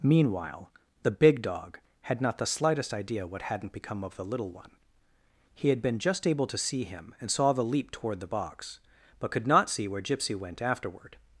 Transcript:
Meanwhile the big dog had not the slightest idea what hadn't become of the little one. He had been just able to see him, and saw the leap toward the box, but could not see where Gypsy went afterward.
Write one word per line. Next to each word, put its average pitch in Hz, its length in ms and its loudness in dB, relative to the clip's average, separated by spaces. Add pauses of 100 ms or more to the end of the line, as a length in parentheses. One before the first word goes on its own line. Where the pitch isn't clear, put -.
Meanwhile 95 680 4 (320)
the 117 80 4
big 143 300 6
dog 87 380 -6 (220)
had 123 200 -2
not 127 160 0
the 117 80 -2
slightest 156 480 0
idea 104 340 -4
what 92 160 -8
hadn't 104 300 -6
become 104 300 -8
of 95 120 -10
the 95 100 -8
little 107 260 -4
one. 90 200 -18 (840)
He - 160 2
had 127 120 4
been 117 180 0
just 185 260 0
able 147 220 2
to - 100 -6
see 131 260 -4
him, 90 380 -12
and 113 80 -8
saw 139 240 4
the 127 100 2
leap 127 280 -2
toward 107 280 -6
the 92 80 -10
box, - 520 -8 (400)
but - 120 -4
could 113 140 -2
not 165 240 6
see 104 180 -4
where 98 140 -4
Gypsy 127 340 -2
went 92 260 -8
afterward. 117 560 -4 (240)